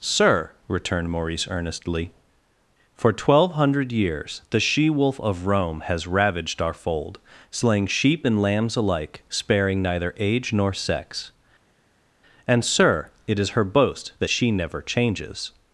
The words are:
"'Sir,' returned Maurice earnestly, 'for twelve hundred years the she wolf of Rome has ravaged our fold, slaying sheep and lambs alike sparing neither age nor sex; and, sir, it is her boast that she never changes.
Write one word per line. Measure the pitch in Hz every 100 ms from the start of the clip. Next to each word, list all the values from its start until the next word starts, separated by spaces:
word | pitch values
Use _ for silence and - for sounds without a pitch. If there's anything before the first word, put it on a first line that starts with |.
"'Sir,' | - - 208 98 80 _ -
returned | 92 - 90 85
Maurice | 85 82 82 -
earnestly, | 90 85 - - 82 87 _ _ _ _ _ _ _ _
'for | _ 117
twelve | 107 - 143 180
hundred | 151 143 139 131
years | 117 95 76 - - _
the | 113
she | - - 156
wolf | 147 139 131
of | 110 87
Rome | 92 101 87 80
has | - 85 87
ravaged | 92 104 87 80 -
our | 82
fold, | - - 80 80 98 _ - -
slaying | - 120 104 98
sheep | - 139 165
and | 131 107
lambs | 101 104 113 120
alike | 104 82 76 - _
sparing | - - 101 98 95
neither | 92 87 87 -
age | 101 120 123
nor | 107 98
sex; | 95 - 78 - - - _ _ _ _ _ _ _ _ _ _ _ -
and, | 120
sir, | - - 175 87 - _ -
it | 101
is | 98
her | -
boast | 98 139 113 - - _
that | -
she | - 120
never | 101 82 78
changes. | - - 120 87 73 - - _ _